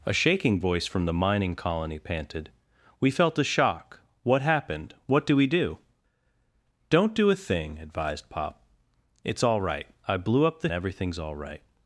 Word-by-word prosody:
A - - 0
shaking 160 - +4
voice 90 -1 0
from 90 -3 -2
the 85 - -1
mining 95 0 +1
colony 80 -3 -5
panted: 80 0 -7 0.5
"We 135 +1 +4
felt 160 +3 +2
a 145 - +4
shock! - - +1 0.2
What 130 +3 +4
happened? 140 - -1
What 140 +3 +3
do 150 - +4
we 140 0 +6
do?" 175 +6 0 1.1
"Don't 185 +8 +5
do 215 -2 +4
a 200 - +5
thing," 80 - -4
advised 75 -1 -6
Pop. - - -7 0.6
"It's - - -3
all 115 -4 +3
right. 95 -4 -3 0.2
I 95 - +1
blew 115 - +3
up 160 0 -1
the - - 0
everything's 90 0 -4
all 75 -2 -8
right. 75 +1 -12
95 Hz, 170 wpm, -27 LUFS, -, 1.1 s, we